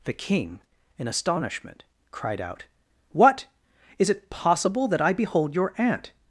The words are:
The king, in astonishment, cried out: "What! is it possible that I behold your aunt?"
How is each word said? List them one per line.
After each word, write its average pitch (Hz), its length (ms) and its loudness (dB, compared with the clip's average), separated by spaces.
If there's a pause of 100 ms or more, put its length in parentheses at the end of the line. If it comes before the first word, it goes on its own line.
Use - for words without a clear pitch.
The 127 80 -6
king, 101 480 -4 (360)
in 120 100 -6
astonishment, - 760 -4 (260)
cried 107 320 -6
out: 90 240 -10 (460)
"What! 262 360 6 (520)
is 196 100 2
it - 200 -4
possible 190 580 0
that 165 140 0
I 170 120 2
behold 160 400 0
your 185 240 -2
aunt?" 233 340 -2 (180)